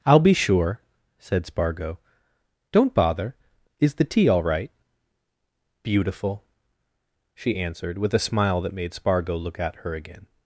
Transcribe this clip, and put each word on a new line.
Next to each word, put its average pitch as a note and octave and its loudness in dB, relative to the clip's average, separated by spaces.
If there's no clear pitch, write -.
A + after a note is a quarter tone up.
"I'll D3+ 6
be F#3 6
sure," F#2 0
said F#2 -4
Spargo. E2 -6
"Don't B3 4
bother. F2 0
Is D3+ 2
the - 0
tea F#3+ 2
all G#2+ 4
right?" E2 -2
"Beautiful!" G2 -2
she A2 -4
answered, F2 -6
with G2+ -2
a A2 0
smile G2+ 0
that F2 -6
made F2 -8
Spargo F2+ -2
look E2 -8
at E2 -6
her E2 -8
again. D#2 -16